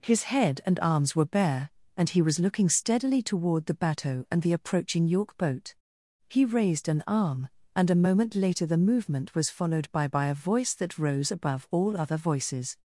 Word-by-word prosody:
His 230 -2 +3
head 225 - +1
and 185 -2 +2
arms 155 -4 +1
were 155 -2 +3
bare, 150 -7 0 0.3
and 175 -3 +1
he 180 -2 +3
was 160 0 +1
looking 195 +1 +2
steadily 250 - +3
toward 175 -7 -1
the 175 - -1
bateau 145 -6 -3
and 170 +1 +2
the 170 0 +1
approaching 170 0 0
York 190 +5 -1
boat. 140 -8 -4 0.5
He 265 - +3
raised 215 - +1
an 155 -2 0
arm, 150 -12 -1 0.3
and 185 -1 +3
a 175 -1 +5
moment 200 +5 +3
later 185 -3 0
the 165 0 0
movement 180 - 0
was 160 -3 +1
followed 160 -4 -3
by 150 -3 0
by 140 +1 -1
a 145 0 -4
voice 235 +6 +1
that 180 -2 -6
rose 145 -1 -1
above 140 -8 -4
all 195 +4 0
other 155 -1 -2
voices. 135 -5 -3
170 Hz, 190 wpm, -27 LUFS, 150-195 Hz, 0.5 s, a